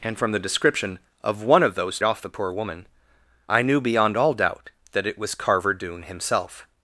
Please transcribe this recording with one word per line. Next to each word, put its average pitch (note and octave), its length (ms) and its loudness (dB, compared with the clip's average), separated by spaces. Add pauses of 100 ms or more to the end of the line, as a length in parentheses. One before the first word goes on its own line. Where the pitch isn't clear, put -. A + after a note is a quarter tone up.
And A2+ 140 -6
from A2+ 140 0
the G#2 80 0
description F#2+ 600 0 (240)
of G#2+ 200 -4
one D3+ 200 6
of G#2 120 0
those F#2 280 -4
off A2 180 0
the G2 80 -12
poor F#2+ 220 -6
woman, F#2 360 -8 (600)
I A2+ 140 2
knew C3+ 200 2
beyond A2+ 360 2
all C#3+ 160 4
doubt G2 360 -2 (240)
that G2 140 0
it - 100 -4
was G#2+ 180 -6
Carver G2 380 2
Doone F2 300 -8
himself. F2+ 640 -4 (160)